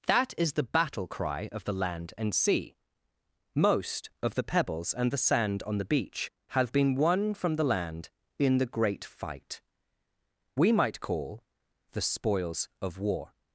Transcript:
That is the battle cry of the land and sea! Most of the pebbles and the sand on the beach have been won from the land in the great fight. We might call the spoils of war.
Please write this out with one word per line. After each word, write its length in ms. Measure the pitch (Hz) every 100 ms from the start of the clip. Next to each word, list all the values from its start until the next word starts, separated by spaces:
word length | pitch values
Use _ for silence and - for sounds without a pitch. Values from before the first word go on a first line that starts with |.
| -
That 260 | 214 262 -
is 160 | 165
the 100 | -
battle 440 | 127 160 160 - 90
cry 420 | - 80 73 104
of 120 | 107
the 100 | -
land 400 | 95 92 85 85 -
and 160 | 107
sea! 420 | - - 156 78 _ _ _ _ _ _ _ _
Most 560 | 139 202 123 - - - _
of 120 | 113
the 80 | -
pebbles 500 | - 180 139 80 87
and 180 | 120 123
the 60 | 135
sand 460 | - 127 107 101
on 140 | - 104
the 140 | 98
beach 380 | 147 98 - - _ _
have 240 | 131 123
been 220 | 143 139
won 400 | 131 156 185 214
from 200 | 208 170
the 100 | 156
land 480 | 147 101 85 80 - _ _ -
in 200 | 139 131
the 80 | 123
great 380 | 113 107 98
fight. 580 | - - 82 69 _ - _ _ _ _ _ _ _ _ _ -
We 160 | 196
might 280 | 220 123 -
call 420 | - 85 69 110 _ _ _ _ _
the 100 | 104
spoils 680 | - - 113 98 87 82 - _
of 160 | 95 87
war. 380 | 104 87 69 _ _